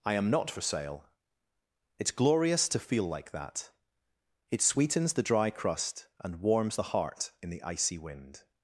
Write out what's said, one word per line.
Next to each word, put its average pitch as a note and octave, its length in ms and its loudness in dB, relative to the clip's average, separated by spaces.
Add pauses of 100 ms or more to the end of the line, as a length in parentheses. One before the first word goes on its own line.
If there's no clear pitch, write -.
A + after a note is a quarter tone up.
I G#2 120 2
am G2+ 140 2
not D3 200 2
for - 120 -8
sale. D2 440 -4 (920)
It's - 120 0
glorious E3 580 4
to A#2+ 100 0
feel A2+ 240 0
like D#2+ 280 -6
that. - 400 -10 (800)
It A#2 120 0
sweetens D#3+ 520 2
the B2 100 0
dry A2 260 4
crust - 580 -4 (160)
and F2 180 -8
warms A2 360 2
the - 60 -2 (120)
heart - 380 -2 (100)
in F2 80 -8
the E2+ 120 -8
icy E2+ 360 -4
wind. C#2 460 -14 (200)